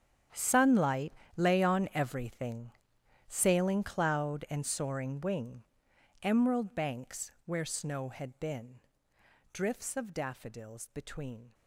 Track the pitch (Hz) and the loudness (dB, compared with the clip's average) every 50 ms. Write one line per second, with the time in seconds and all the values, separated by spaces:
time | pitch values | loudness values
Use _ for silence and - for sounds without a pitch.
0 | _ _ _ _ _ _ - - - - - 254 269 269 254 208 160 139 131 131 | _ _ _ _ _ _ -8 -4 0 4 6 8 8 8 8 8 6 4 2 0
1 | 143 160 - - - - - - 170 175 180 185 185 180 185 190 196 - - 156 | -4 -6 -10 -16 -20 -10 -2 2 4 4 6 6 6 4 4 4 0 0 0 -2
2 | 143 123 - 131 123 120 - _ 127 120 117 117 117 120 - _ _ _ _ _ | -2 -2 -2 -6 -6 -8 -8 _ -6 -6 -6 -8 -10 -14 -18 _ _ _ _ _
3 | _ _ _ _ _ - - - - 196 180 175 180 190 190 202 196 - - - | _ _ _ _ _ -10 -2 2 4 4 4 4 4 2 0 0 -2 -2 -2 0
4 | 170 160 151 147 147 147 147 147 - - 151 147 139 - - - 151 135 135 135 | 2 2 2 2 0 -2 -4 -6 -6 -4 -4 -4 -2 -4 -4 -4 -2 -4 -4 -4
5 | 131 131 139 143 147 190 202 156 117 120 127 123 - _ _ _ _ _ _ _ | -4 -4 -6 -4 -2 -2 -2 -2 -4 -8 -10 -16 -20 _ _ _ _ _ _ _
6 | _ _ _ _ - 196 214 233 240 254 247 240 226 190 - 170 156 147 123 120 | _ _ _ _ 0 2 4 4 4 4 2 0 -2 -2 -2 -2 -2 -2 -2 -6
7 | 127 - - - - - _ _ _ - 175 170 160 - - - - 151 143 135 | -8 -12 -12 -12 -12 -12 _ _ _ -4 -4 -4 -2 -4 -6 -6 -4 -4 -4 -4
8 | 131 131 120 - 143 127 127 _ 160 156 147 123 113 123 127 123 _ _ _ _ | -6 -8 -8 -8 -10 -10 -8 _ -6 -4 -4 -6 -8 -12 -18 -20 _ _ _ _
9 | _ _ _ _ _ _ _ _ _ _ - - 185 208 240 - - - - 269 | _ _ _ _ _ _ _ _ _ _ -6 -4 -2 -2 -2 -4 -8 -6 -6 -6
10 | 247 208 165 160 143 131 127 - - 117 - 117 110 107 113 117 - - _ 147 | -8 -6 -6 -6 -6 -6 -6 -10 -14 -14 -12 -12 -14 -12 -12 -14 -16 -10 _ -12
11 | - - - 160 147 131 120 110 120 120 _ _ _ | -10 -10 -10 -8 -8 -8 -10 -12 -16 -20 _ _ _